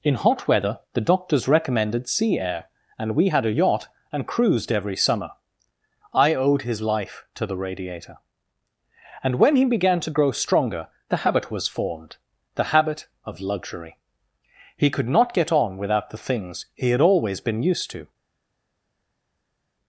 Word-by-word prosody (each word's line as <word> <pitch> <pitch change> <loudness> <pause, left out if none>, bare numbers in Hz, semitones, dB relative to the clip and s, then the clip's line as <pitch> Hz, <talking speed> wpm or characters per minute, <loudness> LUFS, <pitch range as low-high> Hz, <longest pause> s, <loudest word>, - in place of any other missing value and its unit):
In 145 -2 +2
hot 115 - +1
weather - - +2
the - - 0
doctors 175 - +1
recommended 120 -5 +1
sea 220 - +1
air, 90 -3 -4 0.3
and 110 0 -4
we 175 +6 +4
had 180 - +2
a 110 - +1
yacht 105 - +1 0.2
and 145 -2 -4
cruised 200 - +1
every 105 -3 -1
summer. - - +1 0.8
I 155 +3 +5
owed 140 +1 +2
his 115 -3 -4
life 110 -2 -3
to 110 - -4
the 95 -2 -5
Radiator. 95 -2 -8 1.1
And 130 -1 0
when 285 - +6
he 260 - +5
began 190 -8 +2
to 160 - -4
grow 145 -2 +3
stronger - - 0 0.2
the - - -2
habit - - +1
was - - -2
formed, 80 -1 -6 0.4
the - - -2
habit 155 0 +2 0.2
of 85 - -11
luxury. 95 -4 -7 0.8
He 145 - +3
could 120 - -3
not 240 - +3
get 165 -2 +1
on 120 - +2
without 105 +1 -1
the 110 - -10
things 100 -10 -5
he 125 - 0
had 125 +2 +2
always 160 - +4
been 115 -1 -3
used 180 0 0
to. - - -11
125 Hz, 160 wpm, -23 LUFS, 100-155 Hz, 1.1 s, when